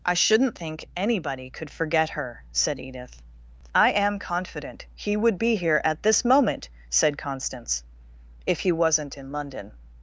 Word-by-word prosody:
"I 180 - +1
shouldn't 220 +6 +4
think 160 -2 -8
anybody 165 - -2
could 155 +3 -10
forget 160 0 0
her," 120 - -7
said 60 +1 +2
Edith. 125 - -12 0.5
"I - - +7
am 205 0 +1
confident 175 -5 -6
he 205 0 -2
would 225 -2 +2
be 230 +1 +2
here 165 -5 +2
at 155 0 0
this 215 +2 +4
moment," 250 - +3 0.2
said 145 - +3
Constance, 130 - -4 0.6
"if - - +1
he 185 - +2
wasn't 160 -4 +1
in 135 0 -11
London." 145 - -7
160 Hz, 155 wpm, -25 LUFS, 135-200 Hz, 0.6 s, I